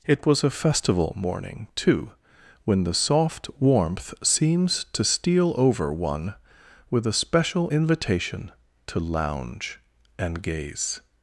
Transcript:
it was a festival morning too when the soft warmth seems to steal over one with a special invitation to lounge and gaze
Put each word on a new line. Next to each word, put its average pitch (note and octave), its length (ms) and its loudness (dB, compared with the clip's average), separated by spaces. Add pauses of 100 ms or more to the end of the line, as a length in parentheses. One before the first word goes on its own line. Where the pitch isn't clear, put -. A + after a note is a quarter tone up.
it - 180 2
was D3 180 4
a D3 60 2
festival F#2+ 640 2
morning F#2+ 600 -6
too - 360 2 (540)
when F#2+ 200 2
the F2 80 -2
soft - 560 0 (100)
warmth G#2+ 640 2
seems E3+ 680 2
to A2+ 100 -2
steal F3 540 2
over A#2 360 2
one D#2+ 400 -4 (560)
with A#2 160 0
a A2 80 0
special - 560 0
invitation D3+ 880 -2 (340)
to - 140 -4
lounge D#2 800 -6 (360)
and E2+ 240 -6
gaze - 600 -8 (220)